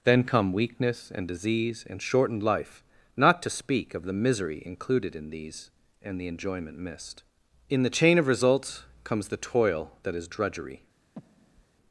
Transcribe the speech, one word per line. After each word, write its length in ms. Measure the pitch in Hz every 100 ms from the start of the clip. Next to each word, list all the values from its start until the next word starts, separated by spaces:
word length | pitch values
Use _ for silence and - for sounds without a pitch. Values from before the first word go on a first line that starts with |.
Then 200 | - 123
come 300 | 123 120 98
weakness 580 | 92 117 - 120 117 -
and 140 | - 87
disease 580 | 87 107 113 117 113 -
and 140 | 104
shortened 400 | - 127 123 110
life, 420 | 107 92 - - _ _ _
not 260 | - 147 175
to 60 | -
speak 440 | - - 127 -
of 100 | 90
the 100 | 87
misery 500 | 98 120 113 85 76
included 500 | 85 87 - 127 87
in 140 | 78 78
these 400 | 80 78 - - _ _ _
and 180 | 104 92
the 80 | 90
enjoyment 500 | 85 98 92 78 71
missed. 460 | 90 76 - - _ _ _ _ _
In 140 | 135
the 60 | 127
chain 280 | - 160 175
of 100 | 135
results 560 | 120 127 131 - - - -
comes 240 | - 110 98
the 100 | 104
toil 560 | - 123 107 80 78 _
that 120 | 98
is 120 | 85 85
drudgery. 560 | - 101 85 85 65 _ _ _ - _ _ _ _ _ _ _